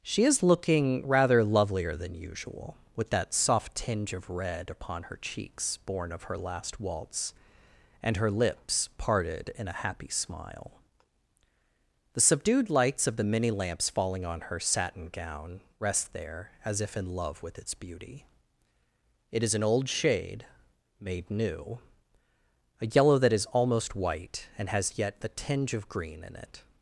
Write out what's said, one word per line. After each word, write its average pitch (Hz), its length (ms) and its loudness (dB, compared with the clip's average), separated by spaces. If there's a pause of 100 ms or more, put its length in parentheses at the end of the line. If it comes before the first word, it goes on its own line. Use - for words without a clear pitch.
She - 200 2
is 277 180 6
looking 151 680 4
rather 131 360 6
lovelier 101 540 2
than 87 180 -8
usual, - 600 -12 (180)
with 113 140 -2
that - 240 0
soft - 420 2
tinge 107 380 -4
of 92 160 -10
red 87 400 -4
upon 85 340 -8
her - 140 -12
cheeks - 600 -8
born 90 340 -6
of 85 120 -10
her 87 140 -6
last 90 420 -8
waltz, - 540 -6 (680)
and 110 160 0
her 107 140 2
lips - 680 0
parted 87 600 0
in 110 100 -6
a 85 60 -8
happy - 340 -6
smile. - 720 -8 (1300)
The - 80 0
subdued 214 480 4
lights 139 380 4
of 113 100 0
the 113 60 0
many 113 280 2
lamps 92 380 -2
falling 95 360 0
on 85 180 -6
her 85 180 -6
satin 87 500 -2
gown 82 520 -10 (180)
rest - 340 -2
there 82 380 -10 (120)
as 104 160 -2
if 104 160 -4
in 95 200 -4
love 82 280 -6
with 85 140 -12
its - 160 -12
beauty. - 520 -14 (1080)
It 117 120 0
is 107 100 0
an 107 100 2
old 123 260 4
shade 101 560 0 (540)
made 92 300 -6
new, 104 500 -4 (1000)
a 117 60 -4
yellow 139 320 8
that 123 160 6
is 101 140 2
almost 120 480 2
white, 87 520 -4 (100)
and 101 120 -4
has - 280 -2
yet 104 220 -4
the 110 80 -8
tinge 139 460 -2
of 107 140 -6
green 80 360 -8
in 82 120 -14
it. - 280 -16 (180)